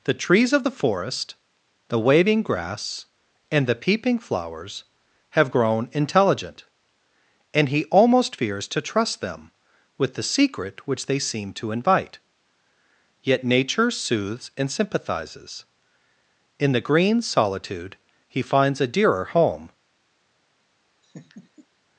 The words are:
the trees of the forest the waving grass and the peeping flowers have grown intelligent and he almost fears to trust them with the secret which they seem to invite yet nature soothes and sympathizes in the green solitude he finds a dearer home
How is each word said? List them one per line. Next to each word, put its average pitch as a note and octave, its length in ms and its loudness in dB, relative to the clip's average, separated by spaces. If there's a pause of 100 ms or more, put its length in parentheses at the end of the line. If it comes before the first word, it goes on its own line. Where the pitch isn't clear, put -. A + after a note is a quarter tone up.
the C3+ 100 0
trees A#3+ 360 2
of C#4 140 0
the C4 80 -2
forest G#2 640 -4 (540)
the A#2+ 100 -2
waving F3 440 4
grass F#2+ 640 -6 (440)
and D3 160 2
the A#2+ 80 0
peeping A3 460 0
flowers E2+ 640 -8 (460)
have C#3+ 200 2
grown A2+ 420 2
intelligent D3 760 0 (920)
and D3 160 2
he D3+ 160 -2
almost A#3+ 500 4
fears G2+ 340 -4
to D3+ 140 -4
trust - 380 -4
them D#2+ 320 -10 (440)
with C3+ 200 -2
the A2+ 80 -6
secret B3+ 640 -2
which C3 180 -4
they C#3 140 -2
seem G2+ 340 -8
to A2 160 -8
invite A#2+ 480 0 (1040)
yet C3 220 0
nature C3+ 480 2
soothes G#2+ 680 -4
and C#3 140 -2
sympathizes - 920 -6 (960)
in C#3+ 140 2
the A#2+ 100 2
green F#3+ 400 2
solitude F#2+ 760 -2 (320)
he C3 140 -4
finds C#3 400 2
a C3 60 0
dearer A#2+ 380 0
home F2 440 0 (2250)